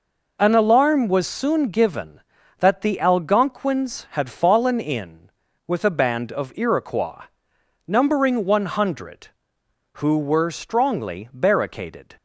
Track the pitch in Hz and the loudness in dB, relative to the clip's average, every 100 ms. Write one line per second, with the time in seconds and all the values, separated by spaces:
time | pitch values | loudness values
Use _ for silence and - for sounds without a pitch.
0 | _ _ _ - 208 226 214 233 294 302 | _ _ _ 0 4 4 6 4 4 2
1 | 226 185 175 - 277 320 262 202 226 139 | 2 0 0 -4 -2 0 0 2 0 0
2 | 80 73 _ _ _ _ 185 196 214 208 | -10 -16 _ _ _ _ 2 2 -4 0
3 | 175 180 156 202 269 - 269 269 262 - | 2 2 2 2 2 -2 -4 -2 -4 -8
4 | - - 131 - 170 220 247 240 151 123 | -8 -6 -6 0 2 2 2 -2 -4 -6
5 | 87 82 90 _ _ _ - 175 208 156 | -6 -16 -20 _ _ _ -6 -2 -2 0
6 | 127 117 117 - 131 - 240 160 - 117 | 0 0 -4 -6 -6 -4 -2 -2 -2 -4
7 | 82 - - _ _ _ _ _ - 208 | -4 -8 -20 _ _ _ _ _ -2 0
8 | 277 294 269 247 185 208 185 - 202 147 | 0 2 0 0 0 0 0 -2 -2 -4
9 | 82 - - _ _ _ _ _ _ - | -12 -18 -20 _ _ _ _ _ _ -6
10 | 147 156 143 156 165 - - 226 277 190 | -2 -2 0 -2 -2 -6 -4 -2 0 -2
11 | 104 87 117 127 180 190 101 - 87 76 | -6 -10 -12 -2 0 2 -2 -6 -12 -12
12 | 67 - | -20 -20